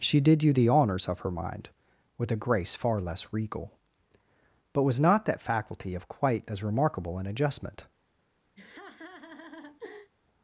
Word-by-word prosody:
She 150 - +5
did 155 +2 +6
you 155 -1 +6
the 125 -4 +4
honors 105 -9 +3
of 90 +1 -4
her - - -5
mind 85 -2 -8 0.5
with 120 0 -4
a - - +1
grace 105 -4 0
far 115 -4 -1
less 90 +2 -4
regal, 110 0 -6 1.0
but 140 - +1
was 135 -2 +1
not 200 +8 +5
that - - -2
faculty 110 -5 -5
of 90 0 -9
quite 130 -6 -1
as 105 -2 -8
remarkable 105 - -1
an 95 - -7
adjustment? 140 +8 -4
115 Hz, 145 wpm, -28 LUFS, 95-140 Hz, 1.0 s, did